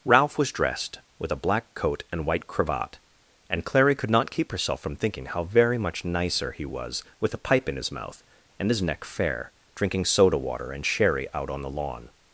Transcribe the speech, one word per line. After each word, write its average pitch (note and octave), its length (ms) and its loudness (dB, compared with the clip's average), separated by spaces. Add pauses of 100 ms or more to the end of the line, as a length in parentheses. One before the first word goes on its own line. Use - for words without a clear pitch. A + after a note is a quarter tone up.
Ralph C3+ 360 6
was C#3 120 0
dressed, - 480 -2 (200)
with D#2 120 -4
a C2+ 120 -4
black G2+ 320 0
coat - 340 -2
and E2 160 -4
white E2 220 -2
cravat, D2+ 520 -2 (500)
and E2+ 160 -2
Clary C3+ 280 4
could G#2+ 160 2
not A2+ 200 4
keep - 200 -2
herself C#2+ 320 -4
from D2+ 140 -4
thinking C#2+ 300 -2
how F2 180 -4
very A#2 340 4
much F2+ 280 -4
nicer F2 460 -2
he D2+ 120 -10
was B1+ 400 -8 (160)
with A2 140 0
a - 100 -12
pipe C3 240 2
in C#2 80 -4
his C2 160 -6
mouth, - 320 -10 (340)
and G2 120 0
his A2 120 2
neck D#2+ 220 -2
fair, C#2 480 -4 (220)
drinking F#2+ 320 0
soda F#2 320 4
water B1+ 340 -6
and C#2+ 140 -8
sherry C#2+ 480 2
out C#2 160 -4
on C#2 120 -6
the C2+ 80 -6
lawn. C2+ 400 -8 (240)